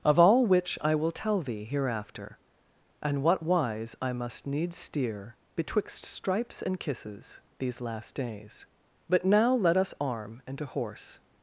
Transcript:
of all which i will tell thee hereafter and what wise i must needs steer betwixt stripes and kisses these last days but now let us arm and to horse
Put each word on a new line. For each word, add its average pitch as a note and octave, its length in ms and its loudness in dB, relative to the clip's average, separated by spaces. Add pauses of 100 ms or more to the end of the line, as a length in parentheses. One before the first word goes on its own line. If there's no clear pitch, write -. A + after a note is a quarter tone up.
of D3+ 140 4
all G#3+ 280 8
which F#3 360 2
i D#3 140 2
will D#3 160 0
tell G#3 300 -2
thee A2+ 220 -4
hereafter A2+ 760 -4 (600)
and C#3+ 200 -2
what E3 220 2
wise B2 600 0
i B2+ 120 0
must A#2+ 340 -4
needs D#3 300 -2
steer A2 600 -4 (180)
betwixt - 500 -2
stripes - 580 -2
and F#3 160 -2
kisses - 640 -8 (180)
these B2+ 220 -4
last A2+ 340 -6
days A2+ 500 -8 (440)
but F3+ 160 4
now G#3+ 280 6
let F#3 240 4
us F#3+ 220 0
arm A2+ 480 -4
and C3+ 120 -6
to D3 80 -4
horse A2+ 520 -6 (240)